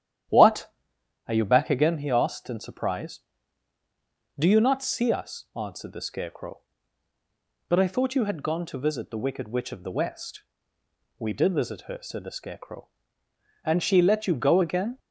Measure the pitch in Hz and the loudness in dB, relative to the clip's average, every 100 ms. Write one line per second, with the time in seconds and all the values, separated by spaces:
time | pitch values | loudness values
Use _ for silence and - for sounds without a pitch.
0 | _ _ _ 113 220 - - _ _ _ | _ _ _ 8 8 6 -14 _ _ _
1 | _ _ - 113 104 127 - 131 156 165 | _ _ -2 0 4 4 4 2 2 0
2 | 143 120 135 - - 110 - - 104 92 | 0 0 0 -4 -8 -8 -10 -6 -4 -4
3 | 156 - _ _ _ _ _ _ _ _ | -8 -12 _ _ _ _ _ _ _ _
4 | _ _ _ - 160 214 240 262 - - | _ _ _ 0 4 6 4 0 -4 -2
5 | 240 120 - - - 117 104 - 98 92 | 0 0 -4 -16 -12 -8 -8 -8 -10 -8
6 | - - 87 - 90 - _ _ _ _ | -8 -6 -8 -8 -12 -12 _ _ _ _
7 | _ _ _ _ _ _ _ 175 185 247 | _ _ _ _ _ _ _ 2 2 0
8 | 262 277 208 170 151 165 170 131 147 143 | 0 0 -2 -2 -2 -4 -4 -2 -2 -2
9 | 101 110 131 131 107 123 - 98 90 104 | -6 -4 -4 -4 -4 -4 -4 -10 -6 -4
10 | 165 - - - _ _ _ _ _ _ | -4 -6 -16 -16 _ _ _ _ _ _
11 | _ _ 110 104 180 170 117 104 - 92 | _ _ -6 0 0 0 -4 -8 -10 -12
12 | - 107 95 - - 87 - 95 _ _ | -10 -10 -10 -12 -12 -12 -12 -14 _ _
13 | _ _ _ _ _ _ 156 175 - 185 | _ _ _ _ _ _ -2 -2 4 4
14 | 175 214 202 139 143 180 170 180 214 254 | 6 2 0 0 2 2 2 -2 -4 -8
15 | _ | _